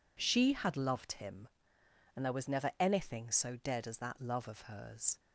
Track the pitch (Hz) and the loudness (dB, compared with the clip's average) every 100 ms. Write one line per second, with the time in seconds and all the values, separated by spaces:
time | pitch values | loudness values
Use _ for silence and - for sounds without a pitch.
0 | _ - - 240 254 277 190 143 135 127 | _ -4 2 6 6 6 2 2 2 0
1 | - - 101 95 107 _ _ _ _ _ | -2 -10 -8 -10 -16 _ _ _ _ _
2 | _ - 131 127 131 139 139 - 185 196 | _ -4 -2 -2 0 0 0 2 4 4
3 | - 117 117 - 123 123 - 120 113 113 | 0 -8 0 0 0 -4 -4 -2 -4 -6
4 | 120 - 123 123 117 107 - 104 113 110 | -8 -6 -2 -2 -4 -12 -12 -12 -12 -4
5 | - - _ | -2 -4 _